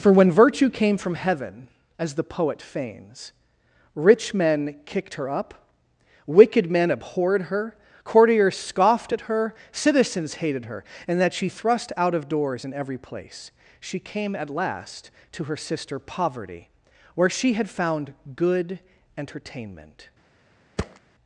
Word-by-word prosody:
For 205 - +7
when 190 -1 +8
virtue 250 - +6
came 210 -2 +1
from 185 -2 -5
heaven 145 - -4 0.3
(as 165 -3 -5
the - - -3
poet - - -4
feigns) - - -11 0.6
rich 220 +9 +5
men 155 -6 0
kicked 195 -3 -7
her 140 -4 -6
up, 140 - -5 0.7
wicked 215 - +7
men 175 -1 +2
abhorred 185 +1 -2
her, 210 +2 -4 0.3
courtiers 225 -4 +6
scoffed 220 +6 +1
at 230 - -2
her, 220 -1 -3 0.2
citizens 245 - +1
hated 140 -8 -4
her, 105 -4 -11 0.2
and 175 +1 -1
that 180 -2 +2
she 185 -2 -3
thrust 235 +5 -2
out 175 0 +1
of 155 -5 -3
doors 145 -5 -3
in 135 0 -10
every 135 -3 -7
place, - - -15 0.3
she 190 - -8
came 205 +1 -6
at 150 -4 -8
last 180 +5 -7 0.2
to 165 - -9
her 155 +1 -5
sister 145 -2 -7
Poverty, 120 - -7 0.5
where 180 +3 +3
she 250 +6 0
had 225 -1 -2
found 155 -7 -4 0.2
good 180 +1 -1 0.4
entertainment. 110 - -14
175 Hz, 140 wpm, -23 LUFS, 145-210 Hz, 0.7 s, when